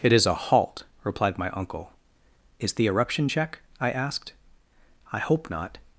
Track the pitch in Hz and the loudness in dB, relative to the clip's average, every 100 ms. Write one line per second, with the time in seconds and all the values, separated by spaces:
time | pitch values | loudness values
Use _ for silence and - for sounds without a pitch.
0 | 123 113 101 82 - 127 - - - _ | 6 6 6 0 2 2 2 -8 -20 _
1 | 107 95 101 95 90 95 92 80 - _ | -8 0 -2 0 -6 -6 -8 -8 -12 _
2 | _ _ _ _ _ _ 113 - 110 98 | _ _ _ _ _ _ -6 0 2 2
3 | 123 - 143 156 156 - _ - 123 127 | 0 0 0 0 -4 -8 _ -4 -4 -2
4 | 139 - - - - - _ _ _ _ | -6 -8 -14 -20 -20 -20 _ _ _ _
5 | - 104 - 160 - 80 85 - - | -10 -8 0 0 0 -8 -8 -12 -20